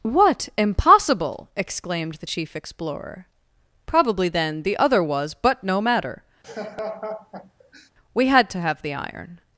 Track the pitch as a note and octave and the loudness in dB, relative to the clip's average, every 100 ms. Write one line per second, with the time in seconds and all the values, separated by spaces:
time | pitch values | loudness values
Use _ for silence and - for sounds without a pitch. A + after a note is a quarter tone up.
0 | A3+ C#4+ G4+ C4 - - G#3 G3 D#4+ G4+ | 0 4 4 4 -4 0 2 4 6 6
1 | - G#3 D3 - - - - - F3 E3+ | 6 0 -2 -6 -10 -8 -6 -8 -6 -4
2 | D#3+ D#3 D#3+ - D#3+ D#3 - - D#3+ - | -4 -8 -10 -8 -8 -10 -14 -10 -8 -8
3 | - - - _ _ _ _ _ - D#4+ | -12 -16 -20 _ _ _ _ _ 0 2
4 | C4+ F#3+ F3+ E3+ D#3+ D#3 D#3+ - C#4 A#3 | 2 0 0 0 -2 -2 -4 2 4 4
5 | D#3+ C#3+ D3+ - A#3+ B3 F#3+ F#3+ A3+ A#3 | 2 -2 -4 0 0 0 -2 0 2 0
6 | C3 - _ _ - A3 G3+ - A3 G#3 | -2 -12 _ _ -14 -12 -10 -8 -10 -8
7 | G#3+ G#3+ - F#3+ - _ _ - _ _ | -10 -10 -14 -20 -20 _ _ -20 _ _
8 | _ - C4 C4+ G#3 F#3 E3+ D3 D3+ C#3 | _ 0 4 4 2 -2 -4 -4 -6 -6
9 | - - F2 F3 _ | -8 -12 -16 -20 _